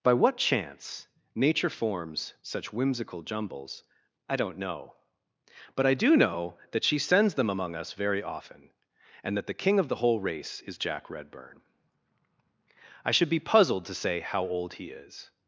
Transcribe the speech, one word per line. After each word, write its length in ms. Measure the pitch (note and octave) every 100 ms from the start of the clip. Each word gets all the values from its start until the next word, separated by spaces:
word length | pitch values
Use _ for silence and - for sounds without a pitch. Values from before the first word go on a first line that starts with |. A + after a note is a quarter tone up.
By 100 | B2+
what 240 | B2 C3+ -
chance 680 | - A#2+ D#2 C#2 - - - _ _
Nature 340 | A2 C#3 D#3+ E3
forms 640 | - A2+ F#2 E2 D#2 - _
such 320 | - G2+ -
whimsical 480 | G#2+ C3+ A#2+ A2 E2+
jumbles 640 | D#2 A2 G#2 C#2 C2+ - _ _ _ _ -
I 80 |
don't 220 | C3+ G#2 E2
know; 380 | F#2+ D#2 C2+ _ _ _ _ _ _ - -
but 100 | -
I 80 | C3
do 240 | C3 A#3+ D#4
know 380 | A2 E2+ F2 - -
that 120 | -
she 140 | - D3+
sends 380 | - F#3 G#3+
them 140 | D3 A2+
among 260 | G2 F2+
us 180 | E2 E2
very 280 | - G2+ G2+
often, 480 | E2+ D#2+ - C#2+ C#2 _ _ _ - -
and 140 | - G#2
that 100 | -
the 60 |
king 260 | G2 F#3 G3+
of 80 | C#3+
the 80 |
whole 240 | - A#2+ A2+
race 420 | F#2+ D#2+ C#2+ -
is 120 | - F2+
Jack 320 | F2 D2+ -
Redburn. 520 | D#2+ D2 C2+ B1+ - _ _ _ _ _ _ _ _ _ _ _ _ - -
I 60 | A#2+
should 180 | B2 D#3+
be 100 | D#3+
puzzled 460 | - A3 D#3+ G2 F2
to 80 |
say 260 | F#2+ G2 F2
how 220 | - G2
old 320 | F#2 F2+ F2+
he 100 | -
is. 460 | F2 C2+ C#2+ - - _